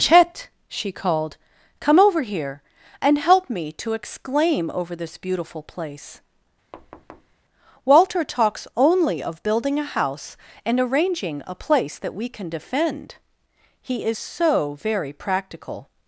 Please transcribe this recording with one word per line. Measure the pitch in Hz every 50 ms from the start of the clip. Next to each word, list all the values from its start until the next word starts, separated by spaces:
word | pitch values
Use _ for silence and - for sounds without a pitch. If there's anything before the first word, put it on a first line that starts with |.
"Chet," | - - 320 349 339 349 - - - - _ _ _ _
she | - - - 202 185
called, | - - 190 165 156 156 156 - _ _ _ _ _ _ _ _ _
"come | - 294 302 339
over | 403 415 339 330
here | 254 208 208 170 143 139 139 143 _ _ _ _ _ - - -
and | - 285 302 294
help | 302 320 370 381 370 -
me | 233 180 160 151 -
to | - - 226 220
exclaim | 220 - - - - _ - 254 294 311 349 311 202 165 165
over | - 175 175 170 180
this | 160 170 160 -
beautiful | - - 185 185 180 165 - - 160
place. | 151 - - - 165 151 143 147 - - - - _ _ _ _ _ _ _ _ _ _ - - - _ - - _ _ - _ _ _ _ _ _ _ _ _ _ _ _ _ _
Walter | 262 277 320 381 370 - 370
talks | 302 - - - 226 208 - - - - _
only | 226 262 320 359 370 339 247 175 143
of | - - 165 -
building | _ 214 214 233 226 277 285 294
a | 294 285
house | - 233 160 135 135 147 - - - _ - - - - _
and | - 240 247
arranging | 254 240 254 285 339 381 359 - 208 170 147 143 -
a | - 185
place | _ - - 311 269 151 147 - -
that | - 180 101
we | 180 226 247
can | - - 196 165
defend. | 165 151 - - - 277 330 311 160 101 - - - _ _ _ _ _ _ _ _ _ _ _ _ _
He | _ - 254 226 -
is | 214 226
so | - - - - - 339 330 269 185 151 147 147
very | 143 - 214 220 202 156 135 147
practical." | _ - 208 185 190 196 _ - - - - 110 98 139 _ _ _ _